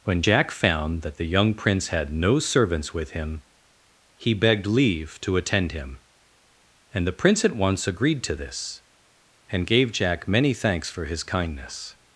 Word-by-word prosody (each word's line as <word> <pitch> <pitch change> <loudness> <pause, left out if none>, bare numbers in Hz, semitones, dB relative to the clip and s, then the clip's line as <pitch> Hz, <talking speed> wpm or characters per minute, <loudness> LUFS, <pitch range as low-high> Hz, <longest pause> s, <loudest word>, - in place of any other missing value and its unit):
When 90 -4 0
Jack 85 - +4
found 80 +1 0
that 75 -3 -9
the 85 - -4
young 100 +6 +3
prince 105 -4 0
had 80 -5 -2
no 90 - +2
servants 85 - +1
with 80 -2 -6
him, 80 -2 -8 0.7
he 115 - 0
begged 110 -1 +3
leave 100 - +1
to 95 -2 -1
attend 90 -2 0
him; 65 -5 -11 0.9
and 85 - -1
the 90 - -1
prince 200 - +4
at 220 - +2
once 95 0 0
agreed 125 - 0
to - - -2
this, - - -8 0.7
and 90 -1 -3
gave 120 +1 +4
Jack 90 -4 -1
many 125 +8 +3
thanks 105 -8 -1
for 85 - -8
his 85 +1 -5
kindness. 80 -8 -6
90 Hz, 170 wpm, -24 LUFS, 80-110 Hz, 0.9 s, Jack